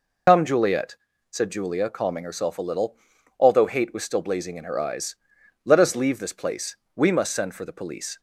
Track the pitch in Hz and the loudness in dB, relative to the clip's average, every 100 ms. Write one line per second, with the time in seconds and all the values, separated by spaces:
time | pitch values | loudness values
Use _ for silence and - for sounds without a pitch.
0 | _ _ - 175 143 131 107 85 - - | _ _ 6 6 6 2 2 2 -2 -12
1 | _ _ _ - 107 98 95 87 110 - | _ _ _ -4 -4 -2 -4 -2 -4 -2
2 | 98 85 87 85 104 92 90 87 113 _ | -4 -4 -8 -4 -4 -4 -6 -2 -4 _
3 | _ _ _ _ 127 120 107 135 117 110 | _ _ _ _ 6 6 4 0 -4 -4
4 | - 107 92 92 87 85 85 67 73 64 | -4 -4 -2 -4 -4 -12 -6 -4 -4 -6
5 | - - _ _ _ _ 113 156 175 120 | -10 -12 _ _ _ _ 2 4 4 2
6 | 135 113 98 - 87 - - - _ - | -2 -2 -8 -6 -8 -6 -10 -14 _ 0
7 | 165 165 101 - 95 - 92 - 90 58 | 2 2 -2 -4 -6 -8 -14 -10 -10 -10
8 | - - | -12 -14